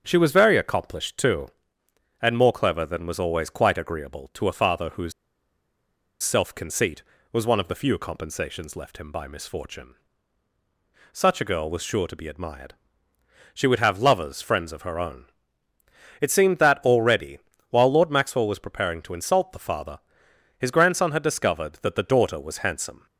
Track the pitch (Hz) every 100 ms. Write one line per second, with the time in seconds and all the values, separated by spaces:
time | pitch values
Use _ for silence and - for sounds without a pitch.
0 | - 175 165 180 214 139 - 95 - 85
1 | - - 131 82 67 _ _ _ _ _
2 | _ _ 117 117 123 - 98 82 78 85
3 | 85 85 87 82 78 - 107 87 80 82
4 | 69 71 67 - 98 - 98 87 82 -
5 | 87 - _ _ _ _ _ _ _ _
6 | _ _ - 117 90 - 82 - 101 73
7 | _ _ _ 117 113 107 92 - 139 -
8 | - 82 80 - 76 - 78 - - -
9 | 76 82 71 76 - 85 71 - 64 _
10 | _ _ _ _ _ _ _ _ _ _
11 | _ - 185 - - 85 78 85 - 110
12 | 85 78 78 76 85 69 65 - _ _
13 | _ _ _ _ - - 135 117 110 95
14 | 131 107 73 - - 104 82 78 90 82
15 | 87 65 62 _ _ _ _ _ _ _
16 | - - 147 - 190 175 151 139 127 120
17 | 117 110 71 69 _ _ _ 120 131 147
18 | 170 143 135 131 107 98 - - 95 82
19 | - 87 - 185 180 - - 80 73 71
20 | _ _ _ _ _ _ 127 160 175 175
21 | 175 151 147 - 104 80 76 - 87 -
22 | 98 131 98 78 73 - 98 76 - 64
23 | _